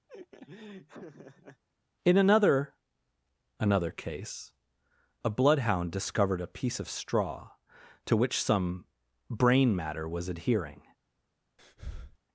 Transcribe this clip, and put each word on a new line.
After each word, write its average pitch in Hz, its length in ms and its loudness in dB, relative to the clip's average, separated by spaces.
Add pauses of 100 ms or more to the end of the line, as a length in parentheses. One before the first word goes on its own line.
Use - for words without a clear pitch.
(2000)
In 180 120 6
another 190 580 4 (840)
another 98 320 2
case - 600 -10 (720)
a 120 40 2
bloodhound 113 640 2
discovered 95 480 0
a 87 80 -6
piece - 320 -6
of 90 80 -6
straw 87 640 -4 (560)
to 120 100 2
which 113 260 0
some 90 440 0 (440)
brain 123 460 4
matter 80 320 -6
was 85 220 -4
adhering. 87 580 -4 (1500)